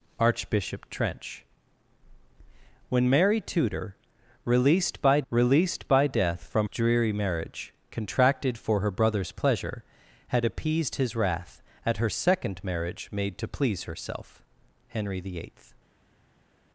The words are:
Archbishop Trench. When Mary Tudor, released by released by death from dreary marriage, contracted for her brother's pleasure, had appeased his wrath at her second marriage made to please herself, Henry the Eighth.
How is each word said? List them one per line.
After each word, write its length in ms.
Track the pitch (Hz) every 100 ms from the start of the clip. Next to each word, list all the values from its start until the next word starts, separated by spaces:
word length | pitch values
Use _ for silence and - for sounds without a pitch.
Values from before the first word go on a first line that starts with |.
| _ -
Archbishop 680 | 117 117 - 104 - - -
Trench. 560 | - 107 - - - _ _ _ _ _ _ - - _ _ - - - - -
When 200 | 127 123
Mary 320 | 139 196 220
Tudor, 540 | - 175 117 80 92 - _ _ _ _
released 560 | - 123 127 185 - -
by 200 | 139 143 135
released 580 | 120 123 143 185 - -
by 200 | 135 143
death 400 | 117 90 87 -
from 180 | 113 104
dreary 420 | - 117 120 113
marriage, 600 | 104 101 82 - - - _ _
contracted 680 | - 107 - 127 - 131 117
for 220 | - 104
her 120 | 101
brother's 400 | 95 113 104 92
pleasure, 520 | - 139 117 - 117 _ _ _ _ _
had 180 | 127 113
appeased 500 | - 156 160 151 -
his 200 | 127 113
wrath 460 | 98 85 87 - _ _ 117
at 120 | 117
her 120 | 113
second 540 | - - 185 110 92
marriage 460 | 95 85 85 - -
made 280 | 104 101 92
to 100 | 104
please 360 | - 135 95
herself, 580 | - 82 - - - - _ _ _ _ _
Henry 320 | 110 104 95
the 180 | 92 90
Eighth. 360 | - _ - - _ _ _ _ _ _ _ _ _